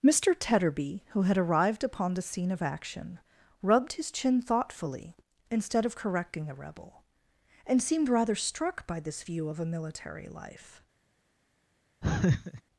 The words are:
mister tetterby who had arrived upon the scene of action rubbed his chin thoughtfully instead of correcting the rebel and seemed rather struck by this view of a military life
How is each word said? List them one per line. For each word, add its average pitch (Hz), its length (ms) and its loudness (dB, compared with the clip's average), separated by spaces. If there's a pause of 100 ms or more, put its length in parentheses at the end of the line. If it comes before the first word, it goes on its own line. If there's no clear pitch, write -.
mister 311 300 6
tetterby 170 680 0 (100)
who 196 120 0
had 190 140 4
arrived 175 460 2
upon 185 320 -2
the 180 80 -4
scene 180 280 -4
of 180 120 -2
action - 560 -8 (420)
rubbed 220 320 4
his - 160 -6
chin 254 320 2
thoughtfully 170 760 -4 (360)
instead 226 340 0
of 233 100 -2
correcting 175 520 -4
the 147 80 -10
rebel 143 500 -16 (640)
and 254 160 4
seemed 320 240 2
rather 233 280 4
struck - 520 -4
by 165 140 -4
this 151 220 -8
view 165 280 -4
of 156 100 -6
a 165 80 -2
military 160 600 -8
life - 540 -16 (2000)